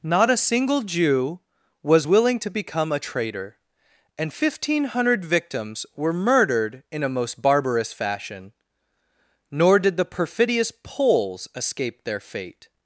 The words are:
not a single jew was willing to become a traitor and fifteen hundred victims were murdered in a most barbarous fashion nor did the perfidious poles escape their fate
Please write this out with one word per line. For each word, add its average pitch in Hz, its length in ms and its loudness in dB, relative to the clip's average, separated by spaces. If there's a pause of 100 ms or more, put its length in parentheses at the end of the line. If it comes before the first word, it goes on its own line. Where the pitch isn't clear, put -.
not 180 280 2
a 240 60 2
single 269 440 0
jew 165 600 0 (420)
was 151 240 4
willing 226 340 4
to 220 100 -8
become 165 420 -4
a 143 80 -2
traitor 107 600 -6 (640)
and 156 140 -4
fifteen 302 520 -2
hundred 240 400 0
victims 123 720 -4
were 160 180 -2
murdered 156 800 2
in 151 120 -4
a 139 60 0
most 123 320 -4
barbarous 131 520 2
fashion 101 600 -8 (1000)
nor 175 280 6
did 185 180 0
the 180 80 0
perfidious 226 680 -2
poles 117 840 0
escape - 480 -6
their 107 180 -4
fate - 480 -12 (160)